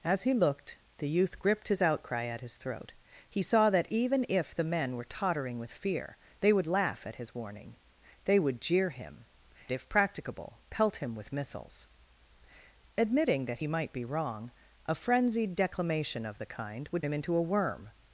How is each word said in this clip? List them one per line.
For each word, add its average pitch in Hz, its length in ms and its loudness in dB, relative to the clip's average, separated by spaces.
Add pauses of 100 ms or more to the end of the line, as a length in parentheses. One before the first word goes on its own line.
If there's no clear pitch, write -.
As 185 200 2
he 262 100 4
looked 175 440 2 (200)
the 143 120 -2
youth 180 300 2
gripped 208 280 0
his 190 140 2
outcry 131 440 0
at 117 160 -6
his 120 160 -4
throat. - 360 -8 (340)
He - 140 -2
saw 214 300 6
that 175 200 4
even 247 380 2
if 180 240 0
the 165 100 -2
men 160 320 -2
were 120 80 -6
tottering 139 560 -4
with 117 120 -8
fear 165 460 -4 (240)
they 208 100 6
would 190 160 4
laugh 175 380 0
at 110 100 -8
his 120 200 -8
warning. 107 400 -10 (500)
They 202 120 4
would 139 240 2
jeer 185 280 2
him, 113 360 -12 (440)
if 127 180 -4
practicable, - 720 -2 (100)
pelt 214 260 2
him 117 200 -6
with 107 160 -10
missiles. - 560 -8 (1080)
Admitting 226 500 2
that 120 140 -6
he 151 100 -4
might 160 240 -2
be 123 140 -6
wrong, 123 460 -4 (340)
a 160 100 0
frenzied 233 600 2
declamation 160 720 0
of 104 120 -8
the 110 80 -6
kind 113 460 -8
would 170 140 -2
him 147 80 -2
into 147 220 -2
a 170 80 2
worm. 165 460 -2 (240)